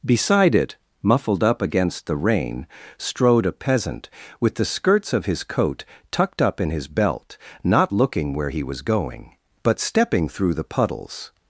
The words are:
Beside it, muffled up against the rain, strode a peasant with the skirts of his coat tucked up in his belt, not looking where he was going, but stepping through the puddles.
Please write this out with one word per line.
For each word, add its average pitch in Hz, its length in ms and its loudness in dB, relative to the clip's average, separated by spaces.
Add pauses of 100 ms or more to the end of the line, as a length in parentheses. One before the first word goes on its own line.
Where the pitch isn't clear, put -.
Beside 151 500 4
it, 71 200 2 (280)
muffled 107 400 2
up 113 180 2
against 92 440 0
the 80 100 -2
rain, 71 520 -2 (300)
strode 120 480 2
a 92 60 2
peasant 92 580 -4 (300)
with 113 160 0
the 107 100 0
skirts - 480 0
of 101 120 -2
his 85 180 -2
coat 82 400 -4 (280)
tucked - 300 -2
up 110 180 0
in 85 100 0
his 76 180 -4
belt, 76 500 -2 (260)
not 123 300 2
looking 87 420 0
where 73 160 -4
he 73 140 -4
was 67 200 -8
going, 71 500 -4 (300)
but 117 180 0
stepping 113 480 0
through 90 260 -2
the 73 100 -4
puddles. - 680 -6 (180)